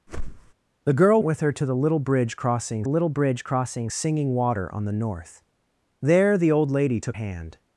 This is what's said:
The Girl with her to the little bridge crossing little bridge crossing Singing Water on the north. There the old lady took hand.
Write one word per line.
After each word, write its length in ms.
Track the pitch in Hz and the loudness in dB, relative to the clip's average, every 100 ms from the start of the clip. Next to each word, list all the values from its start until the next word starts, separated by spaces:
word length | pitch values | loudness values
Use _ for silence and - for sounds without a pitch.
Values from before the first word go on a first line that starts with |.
| _ - - - - _ _ _ - | _ -4 -4 -6 -20 _ _ _ -2
The 80 | |
Girl 280 | 131 190 220 | 4 4 4
with 180 | 160 156 | 2 0
her 100 | 151 | -2
to 120 | - | -2
the 100 | 135 | -2
little 240 | 127 151 160 | 0 0 0
bridge 380 | 135 135 120 - | 0 0 0 -2
crossing 480 | 127 120 - 113 113 | -2 -2 -4 -4 -2
little 220 | 156 170 | 0 0
bridge 360 | 143 139 123 | 0 0 -2
crossing 460 | - 131 127 127 113 | -2 -2 -2 -4 -6
Singing 460 | - 160 156 139 | -4 -2 0 0
Water 380 | 123 123 113 90 | 0 0 0 -4
on 120 | 104 | -4
the 80 | 104 | -2
north. 500 | 104 113 85 82 - _ _ _ _ _ _ | -2 -2 -6 -12 -20 _ _ _ _ _ _
There 380 | 135 175 202 202 | 2 4 4 4
the 140 | 165 | 4
old 180 | 151 147 | 4 2
lady 300 | 139 143 113 | 2 2 0
took 180 | 127 | -2
hand. 460 | 110 107 87 82 - _ | -6 -6 -8 -10 -14 _